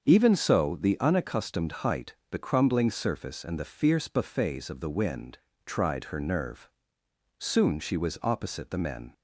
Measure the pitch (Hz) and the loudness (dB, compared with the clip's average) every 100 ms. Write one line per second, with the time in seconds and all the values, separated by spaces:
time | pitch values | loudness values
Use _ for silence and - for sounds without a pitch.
0 | - 196 233 196 - 104 73 80 98 98 | 6 6 8 4 4 4 4 2 0 2
1 | 135 180 - 117 - 95 82 - 127 73 | 2 2 0 -4 -4 -4 -4 -2 -2 -2
2 | - - _ - - 131 135 120 117 - | -8 -20 _ -10 -2 2 4 4 0 0
3 | 98 76 67 - - 82 73 - 151 160 | -4 -4 -8 -10 -8 -6 -6 0 2 2
4 | - 123 - - 95 67 - 67 78 78 | 0 -4 -2 -2 -2 -2 -8 -8 -4 -2
5 | 101 64 62 - _ _ - - 87 67 | -2 -4 -10 -18 _ _ -8 -2 0 -2
6 | - 80 73 90 62 58 - _ _ _ | -6 -6 -2 -2 -4 -10 -20 _ _ _
7 | _ _ _ _ - 226 180 78 - 87 | _ _ _ _ 0 2 4 2 -2 -2
8 | 82 - - 117 - - 65 92 80 62 | -2 -2 -2 -2 -4 -8 -6 -2 -2 -4
9 | 58 _ | -12 _